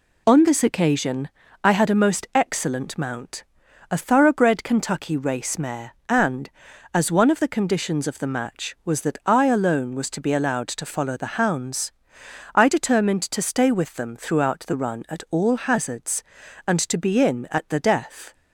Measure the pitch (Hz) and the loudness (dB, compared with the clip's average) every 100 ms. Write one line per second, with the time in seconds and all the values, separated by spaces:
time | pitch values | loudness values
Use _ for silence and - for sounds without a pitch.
0 | _ _ - 269 320 294 233 - 165 143 | _ _ 6 6 6 4 0 2 0 2
1 | 135 127 139 _ _ _ 196 202 214 208 | -2 -6 -8 _ _ _ 2 4 2 4
2 | 202 180 - 269 - - 151 127 135 - | 2 0 -2 -2 0 -4 -4 -4 -6 -6
3 | 135 120 127 - _ _ _ _ - 175 | -6 -8 -12 -16 _ _ _ _ -6 -6
4 | - 254 302 285 240 220 - 233 - 170 | 2 6 6 6 2 2 0 -2 0 -6
5 | - 151 135 127 - - 139 120 117 _ | -4 -4 -2 -4 -6 -6 -6 -8 -12 _
6 | - 247 160 127 143 _ - - - 175 | -2 0 0 -2 -10 _ -20 -20 -2 -2
7 | 160 175 247 320 294 - 190 185 - 156 | 2 4 4 2 -2 -2 0 -2 -2 -2
8 | 143 - 139 127 117 - - - - 151 | -4 -6 -6 -4 -8 -10 -14 -10 -4 -2
9 | 156 - - 233 269 233 185 151 127 127 | -2 -4 2 2 4 2 2 0 -2 -6
10 | 131 - 143 143 143 123 120 - 156 - | -8 -4 -2 0 0 -2 -6 -10 -8 -4
11 | 135 127 117 - 226 147 127 131 - _ | -4 -4 -6 -2 0 -2 -6 -8 -10 _
12 | _ - - - - - 254 339 - 233 | _ -20 -20 -20 -2 4 4 2 2 2
13 | 202 196 - - - - 262 208 160 - | 2 0 -4 -6 -4 0 2 2 -2 -4
14 | 120 117 - 156 135 127 - 139 127 113 | -8 -10 -2 2 2 -2 -6 -4 -4 -6
15 | - 156 - 165 208 247 - 240 - 120 | -10 -14 -4 0 0 0 0 -2 -2 -10
16 | - - _ - - - - 180 - 190 | -8 -8 _ -20 -20 -10 -2 -2 0 -2
17 | 190 208 262 123 123 156 - 151 220 165 | 0 2 2 0 -4 -6 -2 -2 0 0
18 | - - - _ _ | -2 -18 -20 _ _